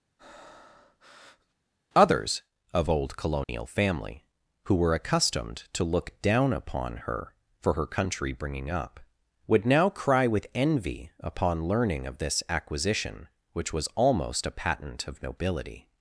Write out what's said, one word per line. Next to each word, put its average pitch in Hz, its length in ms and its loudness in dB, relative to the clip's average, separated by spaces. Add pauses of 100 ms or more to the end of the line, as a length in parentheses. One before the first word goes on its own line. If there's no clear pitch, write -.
(1900)
Others, 117 480 4 (300)
of 80 160 2
old 73 300 0
colonial 69 480 -2
family, - 580 -2 (400)
who - 100 2
were 85 200 4
accustomed 71 720 -2 (100)
to 92 100 0
look 85 280 0 (100)
down 120 320 2
upon 62 440 -6
her - 360 -8 (260)
for 85 140 2
her 76 120 0
country 87 460 -4
bringing 69 380 -6
up, 82 300 -6 (460)
would 110 200 4
now 156 240 6
cry 131 360 2
with 107 280 2
envy 110 560 -2 (100)
upon 85 480 0
learning 95 380 2
of 67 100 -8
this - 320 -2
acquisition 76 800 -4 (240)
which - 220 -6
was 78 140 -2
almost 101 580 0
a - 40 -2
patent - 560 -6
of 71 160 -10
nobility. 65 680 -6 (100)